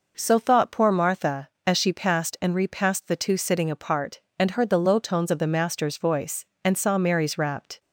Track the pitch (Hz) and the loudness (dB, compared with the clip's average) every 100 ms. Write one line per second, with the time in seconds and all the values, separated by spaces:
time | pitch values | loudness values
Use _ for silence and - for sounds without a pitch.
0 | _ - - 226 - 247 - - 214 185 | _ -10 2 2 4 2 2 2 2 4
1 | 175 185 156 139 143 _ - 180 190 170 | 0 0 -2 -4 -10 _ -2 0 0 0
2 | 196 170 165 - 180 180 190 - 190 190 | 0 0 -2 -4 -2 0 -4 0 -2 -2
3 | - 170 - 190 - 175 160 151 - 151 | -4 -4 0 -2 0 0 0 -4 -2 -2
4 | - - _ - 190 240 240 175 180 214 | -4 -12 _ -2 -2 0 0 2 4 2
5 | - 175 170 160 160 160 170 - 151 - | 0 -2 0 -2 0 0 -2 -2 -4 -2
6 | 165 151 147 - - _ 185 190 214 196 | -2 -2 -4 -10 -14 _ -2 0 0 2
7 | 180 170 151 - 147 139 _ - _ | 2 2 0 -2 -4 -4 _ -20 _